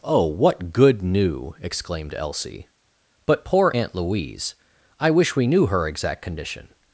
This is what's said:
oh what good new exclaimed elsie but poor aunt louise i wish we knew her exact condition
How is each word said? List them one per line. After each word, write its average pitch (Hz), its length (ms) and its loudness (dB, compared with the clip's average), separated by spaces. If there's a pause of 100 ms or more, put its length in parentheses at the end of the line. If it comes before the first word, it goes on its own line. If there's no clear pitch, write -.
oh 151 220 4
what 92 480 0
good 123 280 6
new 90 600 0
exclaimed 80 520 -8
elsie - 540 -8 (580)
but - 200 0
poor 185 280 2
aunt 120 200 -2
louise 87 600 -4 (440)
i 156 100 2
wish 165 260 2
we 123 120 2
knew 170 200 4
her 90 200 0
exact 73 340 -6
condition 76 480 -10 (240)